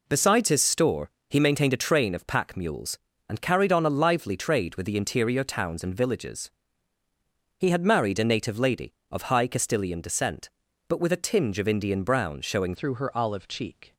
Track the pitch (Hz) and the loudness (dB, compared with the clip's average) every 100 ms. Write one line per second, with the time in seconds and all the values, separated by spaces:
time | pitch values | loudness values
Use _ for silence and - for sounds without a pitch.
0 | _ 143 202 226 214 143 - - 156 78 | _ 2 4 4 4 2 2 2 2 2
1 | 76 _ _ 143 147 143 143 127 - 156 | -6 _ _ 2 4 4 2 0 2 2
2 | 107 87 - 127 - - 85 67 58 - | 2 -4 -2 -2 -2 -6 -6 -6 -8 -12
3 | _ _ - 107 - 180 202 170 160 139 | _ _ -10 -8 0 2 4 4 2 2
4 | 165 170 - 92 - 147 85 - 92 104 | 2 2 -2 -4 0 0 0 -4 -2 -2
5 | 101 127 113 127 135 - 90 82 92 92 | 0 0 0 0 -2 -4 -4 -4 -6 -2
6 | 127 107 - 57 - _ _ _ _ _ | -2 -2 -6 -12 -14 _ _ _ _ _
7 | _ _ _ _ _ _ 185 175 180 214 | _ _ _ _ _ _ 0 2 4 4
8 | 107 95 113 110 117 104 131 113 62 _ | 2 2 2 2 0 0 0 -2 -8 _
9 | _ - - 123 127 123 - 113 95 85 | _ -8 0 0 2 -2 0 0 -2 -6
10 | 85 - 123 - - _ _ _ _ 170 | -6 -4 -4 -6 -16 _ _ _ _ -2
11 | 170 180 - 214 123 95 101 107 98 98 | 0 -2 0 0 0 0 0 0 0 -2
12 | 92 131 90 71 - 107 92 90 147 120 | 0 0 0 -6 -4 -2 -2 -2 -4 -4
13 | 135 117 113 101 - - 104 _ - | -4 -2 -2 -4 -10 -8 -8 _ -20